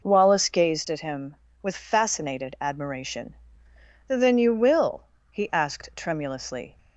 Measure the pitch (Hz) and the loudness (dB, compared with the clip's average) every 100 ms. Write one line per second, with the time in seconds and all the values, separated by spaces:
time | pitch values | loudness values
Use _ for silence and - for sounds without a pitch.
0 | 196 196 190 196 - 190 170 156 - 156 | 4 6 6 4 2 2 2 0 -6 -6
1 | 156 143 139 151 _ _ 202 - - 214 | -6 -8 -10 -16 _ _ -10 -10 -2 0
2 | 220 - 147 131 131 - 143 143 143 131 | 0 -4 -6 -6 -10 -6 -6 -6 -8 -8
3 | 131 117 - - - _ _ - - _ | -10 -10 -12 -18 -20 _ _ -20 -20 _
4 | _ 254 254 240 233 226 240 330 170 - | _ 2 4 6 4 4 4 4 2 -2
5 | _ _ _ - 208 170 147 - - - | _ _ _ -6 -2 0 -2 -6 -16 -10
6 | 180 156 143 131 - 127 - _ _ | -6 -4 -4 -8 -8 -12 -12 _ _